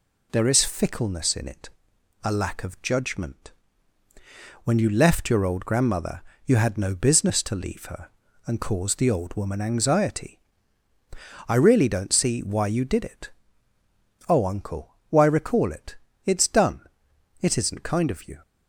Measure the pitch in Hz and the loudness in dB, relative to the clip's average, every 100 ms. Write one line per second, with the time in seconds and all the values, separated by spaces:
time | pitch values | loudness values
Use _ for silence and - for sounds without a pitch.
0 | _ _ _ 113 117 139 - - - - | _ _ _ 0 2 2 0 -2 -4 -2
1 | 110 87 - - - - - _ _ _ | -4 -4 -4 -6 -8 -14 -20 _ _ _
2 | _ _ 107 104 95 - 98 - - 127 | _ _ -4 -2 -4 -6 -10 -10 -4 -2
3 | 127 - 78 - - _ _ _ _ _ | -2 -8 -10 -12 -20 _ _ _ _ _
4 | _ - - - - - - 117 113 104 | _ -20 -20 -20 -20 -8 0 2 2 4
5 | 165 160 - 113 92 92 - 110 131 90 | 4 4 0 0 0 -2 -2 0 2 0
6 | 82 - - _ - 123 113 107 95 92 | -4 -10 -16 _ 2 2 2 0 -4 2
7 | 127 156 185 - - 98 87 82 - - | 2 4 2 -2 -4 -6 -6 -12 -14 -16
8 | - _ _ _ - 117 - 95 95 - | -16 _ _ _ -6 -4 -2 -2 -2 0
9 | 127 95 87 - 98 98 107 117 113 170 | 0 0 -4 -6 -4 -4 -2 0 2 2
10 | 185 - - _ _ _ _ _ _ _ | 0 -4 -14 _ _ _ _ _ _ _
11 | _ - - - - 117 175 247 127 98 | _ -16 -16 -16 0 6 6 6 4 0
12 | 98 - 127 117 98 104 104 113 131 226 | 0 0 0 -2 -4 -2 0 -2 0 -2
13 | - - - - _ _ _ _ _ _ | -2 -14 -20 -20 _ _ _ _ _ _
14 | _ _ - 165 92 101 - - - _ | _ _ 0 2 2 -4 -6 -10 -12 _
15 | _ 156 151 151 - 233 110 78 - - | _ 4 6 4 0 0 0 -4 -16 -20
16 | _ _ - 185 - 226 170 - _ _ | _ _ -2 0 2 4 2 -2 _ _
17 | _ _ _ _ 180 - - - - 165 | _ _ _ _ -2 0 -4 -6 -4 0
18 | 160 90 - - _ _ | 0 -4 -12 -18 _ _